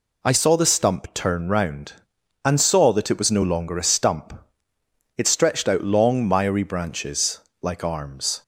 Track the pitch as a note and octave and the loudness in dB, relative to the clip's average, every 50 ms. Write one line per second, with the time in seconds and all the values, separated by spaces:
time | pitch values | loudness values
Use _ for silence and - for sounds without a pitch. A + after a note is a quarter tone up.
0 | _ _ _ _ _ B2+ C3 - - D#3 E3 E3 E3 D#3 - - - G2+ F#2 D2+ | _ _ _ _ _ 0 0 2 4 4 4 4 4 2 2 2 2 0 0 0
1 | - - _ - - G2 F2 E2+ E2+ F2 G2+ G#2+ G2+ E2 D2 C#2+ D2 - - - | -8 -12 _ -4 -2 -2 -2 -2 -2 0 0 0 0 -2 -6 -10 -14 -16 -20 -20
2 | _ _ _ _ _ _ _ _ - C#3 C#3+ C#3+ - - - F#3+ E3 B2 G2 G#2 | _ _ _ _ _ _ _ _ 0 0 2 2 2 2 4 6 6 6 4 2
3 | - - A2 - G#2 - A2 G2+ F#2+ F2+ F2 E2+ E2+ E2 F2 F2 F2 - - - | 0 -2 -4 -2 0 0 0 2 2 0 0 -2 -4 -6 -6 -4 0 0 0 2
4 | - A2 F2 D#2 - - - - _ _ _ _ _ _ _ _ _ _ _ _ | 2 0 0 -2 -10 -14 -20 -20 _ _ _ _ _ _ _ _ _ _ _ _
5 | _ _ _ - A#2 - - - E3 D#3 - - - - G2 F2+ - G2+ G2+ G#2 | _ _ _ -2 0 0 2 2 2 0 0 -2 -2 0 -2 0 0 0 2 4
6 | A2 A#2+ B2+ B2+ A#2+ G2 F#2 F#2 G2 G2+ G2 G2+ G2 - F#2+ F2+ E2+ D#2+ C2 - | 4 2 2 0 0 2 2 2 2 2 0 0 -2 -2 -4 -6 -6 -6 -8 -8
7 | - D2+ C#2+ - - - - - _ _ _ _ - F2+ F2 - - E2+ E2 D2+ | -10 -8 -4 -4 -4 -4 -4 -8 _ _ _ _ -6 -6 -6 -4 -4 -4 -4 -4
8 | C#2+ C#2+ C2+ C2+ - - - - _ | -8 -10 -12 -8 -6 -6 -6 -6 _